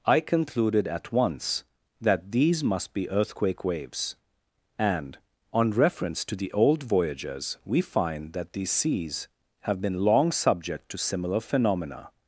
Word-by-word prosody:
I - - +7
concluded 120 -10 +1
at - - -6
once - - +1 0.4
that 95 +4 +1
these 155 +6 +3
must 95 -7 -1
be 95 -2 -3
earthquake 100 -2 -1
waves; 90 -4 -3 0.6
and 90 -10 -1 0.4
on 115 0 +3
reference 105 - +1
to - - -5
the 95 -1 -5
old 145 +9 +5
voyagers 75 - -1
we - - +2
find 80 -1 -3
that 90 -1 -7
these 95 -1 -2
seas 85 - +1 0.4
have 100 -3 -2
been 95 -1 -1
long 140 +10 +6
subject 85 - 0
to - - -7
similar 95 +2 -1
phenomena. 100 - -1
100 Hz, 140 wpm, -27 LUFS, 90-115 Hz, 0.6 s, I